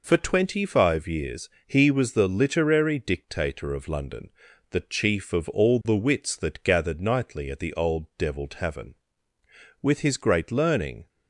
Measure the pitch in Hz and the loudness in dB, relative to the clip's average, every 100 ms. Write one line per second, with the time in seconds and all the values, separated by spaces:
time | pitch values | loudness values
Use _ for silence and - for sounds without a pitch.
0 | - 170 - 185 185 202 202 131 90 80 | 2 0 2 0 0 -2 0 4 4 2
1 | 82 80 67 60 - _ _ 139 143 135 | -2 -4 -4 -8 -14 _ _ 4 6 4
2 | 123 113 95 95 139 170 151 156 156 147 | 2 2 2 2 0 2 2 2 2 -2
3 | - 90 _ - 73 - 73 71 73 73 | -2 -4 _ -4 -4 -4 -6 -6 -4 -6
4 | 69 58 - _ - - _ 90 - - | -6 -12 -14 _ -20 -20 _ -6 -4 -2
5 | 107 101 - 90 80 - 110 123 113 107 | 0 0 -2 -4 -2 2 4 4 2 0
6 | 120 139 - - 82 - - 87 82 78 | 2 -2 -4 -6 -6 -4 0 2 0 -4
7 | 101 127 - 78 69 67 82 - 82 80 | -2 -2 -4 -8 -8 -6 -6 -2 -2 -2
8 | 78 - 78 69 71 - 85 73 53 - | -6 -4 -4 -4 -8 -6 -6 -6 -14 -20
9 | _ _ _ _ _ - - _ 131 143 | _ _ _ _ _ -20 -20 _ 0 2
10 | 151 - - 87 82 120 165 139 71 57 | 0 0 2 2 2 0 0 0 -4 -10
11 | - _ | -20 _